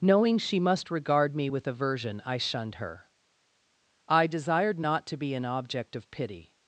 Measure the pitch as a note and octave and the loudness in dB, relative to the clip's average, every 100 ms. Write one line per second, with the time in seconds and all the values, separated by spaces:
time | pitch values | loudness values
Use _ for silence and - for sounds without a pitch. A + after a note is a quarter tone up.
0 | F#3 G3 A#3 A3+ - G3 F3+ F#3 - E3 | 6 6 6 2 2 2 2 2 0 -4
1 | D3 D3 D3 D3 C#3 C#3 C#3 A#2+ C3+ C3 | 2 2 4 0 -2 -2 -4 -2 -2 -2
2 | A#2 G#2 C3 B2+ - B2+ A2 G2+ F#2+ D#2+ | -4 -6 -6 -4 -4 -4 -6 -8 -10 -10
3 | _ _ _ _ _ _ _ _ _ _ | _ _ _ _ _ _ _ _ _ _
4 | - D#3+ E3 D#3+ D3 E3 G#3 F3 D#3 D#3 | 2 4 4 0 0 0 0 0 0 -2
5 | - D3 C#3+ C3 B2 B2+ B2+ C3 A2+ A#2+ | -4 -6 -4 -4 -4 -4 -4 -8 -6 -12
6 | - - A#2 F2+ D#2+ _ | -12 -8 -8 -8 -18 _